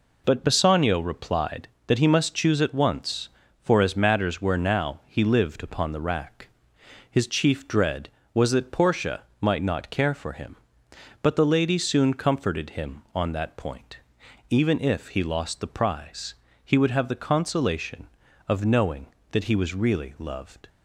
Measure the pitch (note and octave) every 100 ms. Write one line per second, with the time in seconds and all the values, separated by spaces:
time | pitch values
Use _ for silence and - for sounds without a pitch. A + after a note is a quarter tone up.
0 | _ _ - C3 C#3+ - F#3 F#3 C3 F2
1 | E2 E2 - E2+ D2+ D#2 - _ - B2
2 | D#3 D#3+ D#3+ - E3 D3+ D3+ C3 C#3+ C#2+
3 | - - - _ _ _ - A2 F#2+ G2
4 | G#2 G#2+ F#2 E2+ F#2+ F2+ F2+ G#2 D2+ C#2+
5 | _ - G#2+ A#2+ E2 - - - D#2+ D2+
6 | E2 E2 - _ - _ _ _ - -
7 | _ B2+ A#2 - D3 C3+ - A2 E2+ C#2
8 | - _ _ A#2 A#2 B2+ B2 - F3 E3+
9 | E2 B1 _ _ G#2 F2+ F#2+ D#2+ - -
10 | C#3+ C#3 D2+ C#2 C#2+ - _ _ _ -
11 | - - - - D3+ E3 E3 F3+ - D3
12 | C3+ C3 C#3+ C#3 G2+ E2 D2+ - D2 C#2
13 | _ F#2 E2+ D#2+ D#2 - D2+ C2+ _ -
14 | _ _ - - _ B2+ D3+ D3+ C#3 G2
15 | - G2 E2 D#2+ D#2+ - F2+ - A2+ D2+
16 | D2 - - - _ _ - C#3 C3+ C3
17 | B2 B2+ - D3+ E3+ E3+ A#2 E2 - -
18 | - _ _ _ - G2 G#2+ A#2+ F#2+ C#2
19 | C#2 _ _ A2+ G2 G#2+ F2 F#2 A#2 F#2
20 | C#2 - D#2 C2 C2+ - - _